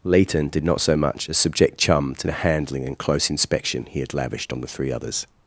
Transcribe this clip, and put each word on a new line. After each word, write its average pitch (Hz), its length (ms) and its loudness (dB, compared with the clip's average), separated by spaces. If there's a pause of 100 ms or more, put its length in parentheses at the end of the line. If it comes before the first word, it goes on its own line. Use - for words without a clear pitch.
Leighton 90 440 4
did 73 160 -2
not 80 180 2
so 78 160 2
much - 320 -2
as 80 80 -2
subject - 400 2
Chum 71 380 2
to - 120 -4
the 85 60 0
handling 69 540 0
and 69 120 -6
close - 320 0
inspection 71 600 -2
he 71 100 -4
had 65 140 -6
lavished 64 400 -4
on 64 80 -6
the 64 80 -8
three 67 240 -4
others. 62 360 -6 (180)